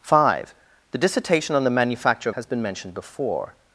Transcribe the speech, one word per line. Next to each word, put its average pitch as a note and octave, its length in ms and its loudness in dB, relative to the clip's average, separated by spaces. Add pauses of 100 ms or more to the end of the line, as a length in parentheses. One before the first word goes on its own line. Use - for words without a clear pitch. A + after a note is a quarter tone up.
Five, C3 540 2 (380)
The - 40 -6
dissertation E3 580 0
on C#3 80 2
the C3 60 2
manufacture B2 600 0
of G#2 60 -6
has A#2 160 -10
been A#2+ 160 -4
mentioned F#2+ 320 -8
before. F2+ 600 -8 (200)